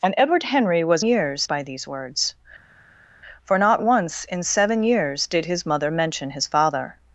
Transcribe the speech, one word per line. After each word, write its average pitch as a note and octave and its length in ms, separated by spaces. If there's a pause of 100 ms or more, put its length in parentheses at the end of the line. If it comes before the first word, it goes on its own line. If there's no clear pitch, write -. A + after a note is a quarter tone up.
And G3 140
Edward D#4+ 240
Henry A3 420
was E3 200
years F3+ 440
by D3 160
these C3+ 240
words, C3+ 480 (1080)
for F#3+ 120
not G#3 240
once G#3+ 440
in F3+ 180
seven G#3+ 400
years F3 440
did E3 200
his F3 180
mother D3+ 240
mention D#3+ 400
his C3+ 180
father. D3+ 520 (160)